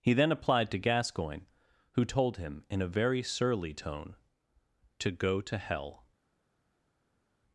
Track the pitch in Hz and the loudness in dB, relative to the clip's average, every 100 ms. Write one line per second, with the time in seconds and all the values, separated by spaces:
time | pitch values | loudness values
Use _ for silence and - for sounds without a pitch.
0 | - 123 156 156 - 123 110 98 117 120 | 4 4 4 2 4 2 2 0 2 2
1 | 120 - 80 73 - _ _ _ _ - | 0 -4 -6 -8 -14 _ _ _ _ 0
2 | 120 131 127 104 80 73 - 98 90 92 | 0 2 0 -2 -8 -10 -6 -2 0 2
3 | 120 127 123 - 123 113 82 73 - 73 | 2 0 -2 0 2 2 -2 -6 -8 -8
4 | 76 - _ _ _ _ _ _ _ _ | -10 -16 _ _ _ _ _ _ _ _
5 | 104 87 95 95 101 101 - 76 71 - | -6 0 0 0 -2 -8 -4 -6 -6 -14
6 | _ _ _ _ _ _ _ _ _ _ | _ _ _ _ _ _ _ _ _ _
7 | _ _ _ _ _ | _ _ _ _ _